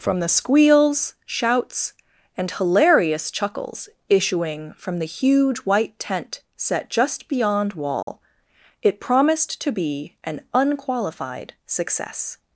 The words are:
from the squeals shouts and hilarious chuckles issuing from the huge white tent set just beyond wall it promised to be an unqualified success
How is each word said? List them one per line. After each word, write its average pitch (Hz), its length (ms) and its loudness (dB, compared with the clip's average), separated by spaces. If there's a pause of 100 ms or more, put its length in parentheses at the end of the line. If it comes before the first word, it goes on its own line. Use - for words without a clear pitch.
from 185 180 0
the 170 100 -2
squeals 294 840 4 (140)
shouts - 640 -4 (420)
and 185 140 -4
hilarious 185 800 2
chuckles - 580 -8 (220)
issuing 160 640 0
from 180 240 -8
the 165 80 -4
huge 269 540 2
white 202 400 0
tent - 420 -6 (160)
set - 320 -4
just - 380 0
beyond 208 460 0
wall 143 460 -6 (640)
it 202 180 2
promised 294 600 0
to 285 100 -2
be 151 520 -4
an 147 180 -8 (140)
unqualified 247 960 -2 (140)
success - 720 -6 (160)